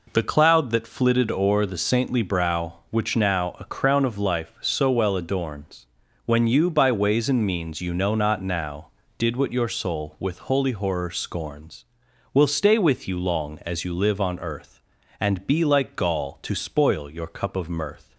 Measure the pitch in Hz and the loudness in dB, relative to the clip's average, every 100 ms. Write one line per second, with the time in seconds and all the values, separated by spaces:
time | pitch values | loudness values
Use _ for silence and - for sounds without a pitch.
0 | _ - 107 - 160 165 139 113 - - | _ -2 0 4 4 4 2 -4 -4 0
1 | 127 123 110 92 98 104 101 - - 127 | 2 4 0 2 2 2 0 -2 0 0
2 | 127 123 95 92 87 85 82 - _ 113 | 0 -2 0 0 0 0 -4 -10 _ -4
3 | 107 113 101 95 90 - - - 135 143 | 0 0 2 2 -2 -6 -12 -2 2 2
4 | 135 104 98 85 82 _ - - 135 120 | 0 0 0 0 -4 _ -8 0 2 2
5 | 107 95 85 98 82 73 76 - _ _ | 2 0 -2 -4 -2 -8 -14 -20 _ _
6 | _ _ - 117 117 131 175 151 131 107 | _ _ 0 2 4 4 4 4 2 4
7 | 101 110 117 127 104 90 82 78 87 87 | 2 2 2 2 2 -2 -4 -6 -4 0
8 | 101 110 107 107 95 87 76 73 - _ | 0 2 0 0 -2 -4 -4 -10 -14 _
9 | _ _ 117 120 135 123 117 - 95 80 | _ _ -2 0 -2 0 -2 -2 -4 -4
10 | 76 - 92 87 - 135 135 104 98 90 | -6 -6 -6 -6 -2 0 0 -2 -2 -2
11 | 87 - - 87 78 73 78 - _ _ | -4 -6 -6 -6 -8 -10 -18 -20 _ _
12 | _ _ _ 135 147 - 202 220 175 127 | _ _ _ 2 2 2 4 4 4 0
13 | - 90 90 85 76 78 - 85 90 87 | -2 -2 0 -2 -4 -8 -6 -4 -4 0
14 | 104 98 92 87 87 73 - _ _ _ | 0 0 -2 -2 -6 -8 -12 _ _ _
15 | _ _ 101 95 - 156 156 143 135 - | _ _ 0 0 0 0 4 2 0 -2
16 | 90 80 69 - - 101 - - 143 87 | 0 0 -4 -8 -6 -6 -2 2 2 2
17 | 73 80 82 - 98 95 82 82 76 - | -4 -8 -10 -6 -4 -4 -4 -4 -6 -8
18 | _ | _